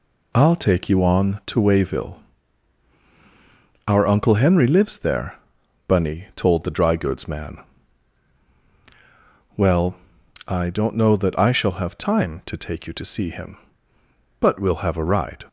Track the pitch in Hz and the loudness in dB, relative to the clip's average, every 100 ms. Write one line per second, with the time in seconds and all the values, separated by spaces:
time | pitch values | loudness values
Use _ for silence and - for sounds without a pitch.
0 | _ _ _ 117 151 170 - 90 - 95 | _ _ _ 2 4 2 2 0 2 2
1 | 90 92 98 101 - 120 101 98 92 67 | 4 2 0 -4 -4 0 4 4 2 -4
2 | 50 - _ _ _ _ _ _ _ _ | -6 -14 _ _ _ _ _ _ _ _
3 | _ _ _ _ _ _ _ _ - 101 | _ _ _ _ _ _ _ _ 0 2
4 | 90 104 - 104 143 185 123 175 208 - | 4 2 2 4 4 4 4 2 0 -2
5 | - 64 62 - _ _ _ _ - 92 | -4 -2 -6 -14 _ _ _ _ 0 0
6 | 80 80 92 - 95 82 82 78 82 82 | 0 -6 -12 -2 2 2 -2 0 0 0
7 | 71 67 - 76 76 - - _ _ _ | -2 -4 -6 -8 -10 -16 -20 _ _ _
8 | _ _ _ _ _ _ _ _ _ _ | _ _ _ _ _ _ _ _ _ _
9 | _ _ _ _ _ - 98 87 87 - | _ _ _ _ _ 0 2 2 0 -4
10 | _ _ _ - - 90 87 90 107 113 | _ _ _ -18 -6 -4 -2 -2 -2 2
11 | 110 104 95 87 104 127 104 90 87 - | 2 4 0 2 2 2 -2 -4 -8 -6
12 | - 220 95 78 - 85 - 82 - - | -2 -2 -2 -6 -12 -10 -8 -8 -8 -10
13 | - - 87 - 87 90 _ _ _ _ | -8 -4 -6 -6 -14 -16 _ _ _ _
14 | _ _ _ _ 196 - 95 82 85 82 | _ _ _ _ 0 0 -2 0 -2 -4
15 | 80 98 71 - - | -2 -2 -2 -12 -20